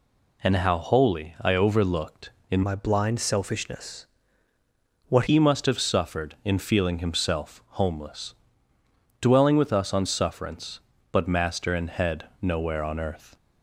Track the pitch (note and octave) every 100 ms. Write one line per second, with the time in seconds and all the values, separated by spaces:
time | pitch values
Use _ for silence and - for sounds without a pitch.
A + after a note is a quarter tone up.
0 | _ _ _ _ F#2+ F#2+ F2+ E2+ - A#2+
1 | C3 E2 D#2+ - F#2 F#2 G#2 G#2+ F#2+ E2+
2 | D#2 _ - _ _ F#2+ G2 G2 A2 G2+
3 | G#2 A#2 - G#2 F#2+ A2 - - - -
4 | - _ _ _ _ _ _ _ _ _
5 | _ C3 A#2 D3+ D3 C#3 - B2 - G2
6 | E2 E2 D#2 - G#2 G2 - G#2 F2+ E2+
7 | F2 D#2+ - D#2+ - - _ - F#2+ D#2
8 | D2+ - - _ _ _ _ _ _ _
9 | _ _ A#2+ B2+ C#3+ D3 C#3+ G2+ F#2+ G2
10 | F#2 - E2+ - E2 D#2+ - - _ _
11 | _ G2 F2 F2 E2+ - - F2 E2 -
12 | F2 D#2+ - _ F#2+ E2 E2 D#2 D2+ D#2+
13 | D#2 D#2 - - _ _